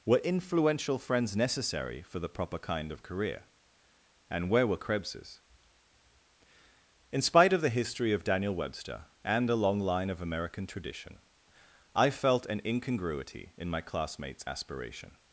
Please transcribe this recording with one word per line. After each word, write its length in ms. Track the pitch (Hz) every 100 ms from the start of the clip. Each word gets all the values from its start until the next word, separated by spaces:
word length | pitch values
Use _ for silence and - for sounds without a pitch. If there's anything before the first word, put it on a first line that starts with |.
Were 120 | - 123
influential 760 | 170 180 180 170 151 151 - 131
friends 380 | - 123 113
necessary 640 | 101 123 - - 78 64 62
for 180 | 85 90
the 100 | 82
proper 280 | - 87 85
kind 340 | - 80 78
of 120 | 73
career? 400 | - 90 104 60 - _ _ _ _ _ _ _ _
and 180 | 87 87
where 160 | 117
were 120 | 120 90
Krebs's? 640 | - 107 - - - - _ - _ _ _ _ _ _ _ _ _ - - _ _ _ _
In 100 | 135
spite 300 | - 170 185
of 80 | 185
the 100 | 151
history 440 | 117 113 - 117
of 100 | 101
Daniel 320 | 85 95 101
Webster 520 | 87 69 - - 55 - _
and 240 | - 113 120
a 60 |
long 260 | 117 101 101
line 280 | 95 90 95
of 120 | 87
American 440 | 87 82 85 -
tradition, 520 | 95 98 76 - - - _ _ _ - - - _
I 160 | - 135
felt 360 | 139 135 127
an 160 | - 104
incongruity 840 | 107 120 127 120 87 73 - - - -
in 120 | 87
my 120 | 82
classmate's 640 | - 87 78 - 69 65
aspiration. 680 | - 67 - 67 60 - 50 - _